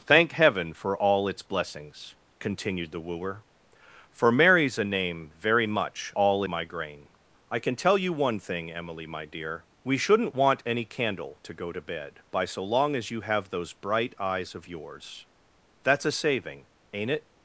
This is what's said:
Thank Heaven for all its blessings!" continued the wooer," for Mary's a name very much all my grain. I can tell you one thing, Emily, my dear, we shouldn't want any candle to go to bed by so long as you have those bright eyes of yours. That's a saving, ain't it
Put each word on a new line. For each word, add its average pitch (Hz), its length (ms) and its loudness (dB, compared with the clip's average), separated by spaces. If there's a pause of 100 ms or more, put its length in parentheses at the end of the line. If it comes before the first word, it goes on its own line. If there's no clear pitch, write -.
Thank 156 260 6
Heaven 95 420 4
for 98 240 -2
all 101 300 4
its 92 160 -4
blessings!" 76 720 -6 (240)
continued 92 520 -4
the 85 80 -8
wooer," 87 460 -8 (680)
for 120 200 6
Mary's 156 480 6
a 104 60 2
name 87 520 -2
very 110 300 2
much 101 480 -4
all 101 320 4
my 85 200 -4
grain. 76 420 -12 (420)
I 117 100 -4
can 127 180 -4
tell 196 200 2
you 185 140 -2
one 135 300 -2
thing, 85 280 -8
Emily, 82 380 -10
my 78 180 -10
dear, 80 380 -10 (220)
we 135 120 0
shouldn't 208 380 2
want 135 300 2
any 120 180 -2
candle 95 600 -6
to - 100 -14
go 85 180 -8
to 87 100 -8
bed 76 380 -12 (120)
by 92 120 0
so 92 220 -6
long 135 320 0
as 113 140 -8
you 117 100 -6
have 107 280 -2
those 87 220 -6
bright 113 480 -2
eyes 92 360 -4
of 87 120 -14
yours. 73 640 -14 (560)
That's 139 220 2
a 147 60 2
saving, 95 540 -4 (260)
ain't 107 200 -4
it 151 160 -6 (160)